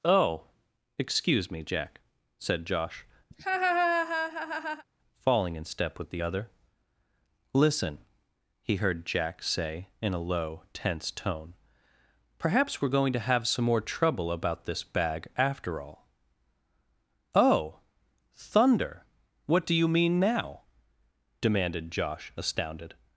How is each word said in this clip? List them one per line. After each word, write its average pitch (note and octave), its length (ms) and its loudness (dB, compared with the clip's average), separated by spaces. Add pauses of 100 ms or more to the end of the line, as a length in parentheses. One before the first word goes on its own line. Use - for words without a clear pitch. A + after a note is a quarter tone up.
"Oh! D#3 420 2 (500)
excuse B2+ 540 0
me, D#2+ 100 -6
Jack," D#2+ 400 -4 (380)
said E2+ 260 -2
Josh, E2 400 -4 (2250)
falling G2 360 2
in D#2+ 100 -8
step - 340 -4
with - 100 -8
the E2+ 140 -4
other. F#2 280 -2 (1040)
"Listen!" C3+ 460 2 (640)
he G#2 140 -2
heard F2 280 0
Jack E2 380 -4
say E2 460 -4 (100)
in G2+ 140 0
a E2+ 160 -2
low, D#2+ 360 -2 (100)
tense E2+ 360 -4
tone; E2 440 -6 (840)
"perhaps A3 460 0
we're C3 100 0
going C3+ 220 2
to A#2 140 -2
have A#2+ 200 2
some A#2+ 160 0
more A#2 160 4
trouble G2+ 500 0
about E2+ 340 -2
this - 200 -6
bag E2 500 -2
after C3 460 -2
all!" C#2+ 260 -16 (1300)
"Oh! E3+ 480 4 (540)
thunder! G3+ 720 2 (400)
what F3 180 4
do - 80 0
you E3 160 4
mean E3+ 320 4
now?" F#3 440 0 (760)
demanded F2 500 0
Josh, D#2 460 -4
astounded. D#2+ 600 -6 (200)